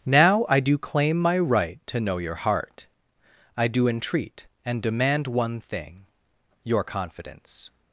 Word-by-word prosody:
"Now 175 - +7
I 135 - +6
do 140 +2 +2
claim 150 +4 +1
my 170 +1 +2
right 105 - +1
to 120 - -3
know 100 -5 -2
your 85 -2 -5
heart; - - -3 0.7
I 115 -1 +2
do 125 +1 +2
entreat 115 -1 -3 0.2
and 120 -1 -3
demand 130 +6 +1
one 115 -2 -2
thing, 90 +1 -10 0.6
your - - 0
confidence." - - -8
120 Hz, 145 wpm, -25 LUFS, 110-145 Hz, 0.7 s, Now